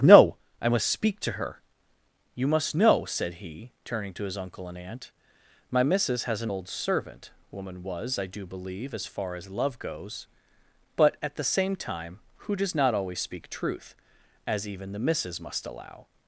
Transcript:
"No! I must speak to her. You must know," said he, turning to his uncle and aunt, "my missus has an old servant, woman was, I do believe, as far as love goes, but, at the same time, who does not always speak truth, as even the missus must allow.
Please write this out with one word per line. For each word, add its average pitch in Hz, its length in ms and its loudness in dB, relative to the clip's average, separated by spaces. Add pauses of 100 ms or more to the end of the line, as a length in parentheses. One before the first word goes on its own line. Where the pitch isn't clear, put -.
"No! 143 320 12 (240)
I - 80 -2
must 120 220 2
speak - 300 0
to 110 140 -4
her. - 280 -8 (720)
You 123 140 -2
must 151 260 0
know," 151 320 4
said 87 300 -4
he, 90 340 -12 (160)
turning 101 300 -6
to 110 80 -6
his 95 120 -4
uncle 92 320 -8
and 87 80 -10
aunt, 92 360 -12 (580)
"my 127 140 2
missus 143 400 0
has 110 180 -4
an 110 100 -4
old 95 200 -6
servant, - 640 -6 (200)
woman 95 320 -10
was, 95 340 -6
I 98 100 -4
do 95 200 -10
believe, 95 480 -8
as 101 120 -8
far 92 280 -6
as 90 160 -10
love 123 300 -4
goes, 82 480 -10 (680)
but, 151 260 4
at - 140 -6
the 143 80 -6
same 190 320 0
time, 87 460 -8 (220)
who 202 120 -2
does 180 220 -2
not 131 180 4
always 92 240 -2
speak - 300 -10
truth, - 480 -8 (500)
as 104 220 -2
even 98 240 -8
the 104 80 -6
missus 127 400 -2
must - 260 -8
allow. 50 400 -12 (220)